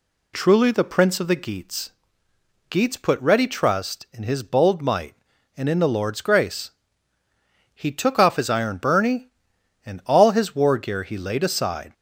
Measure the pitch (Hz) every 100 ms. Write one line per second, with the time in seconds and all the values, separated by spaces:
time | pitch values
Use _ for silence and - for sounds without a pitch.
0 | _ _ _ - 180 214 240 226 175 -
1 | 185 185 175 175 - 98 - - - _
2 | _ _ _ _ _ _ _ 175 240 -
3 | - 135 131 220 254 - 135 98 - -
4 | - 113 110 139 110 127 175 180 139 98
5 | 76 _ _ _ _ - 135 170 165 110
6 | 104 104 - 208 98 - - _ _ _
7 | _ _ _ _ _ _ _ _ 151 139
8 | 262 262 185 - 120 113 113 95 127 175
9 | 226 254 - _ _ _ _ _ - 95
10 | - 147 220 208 202 143 143 131 110 98
11 | 95 104 90 120 - - 104 82 - _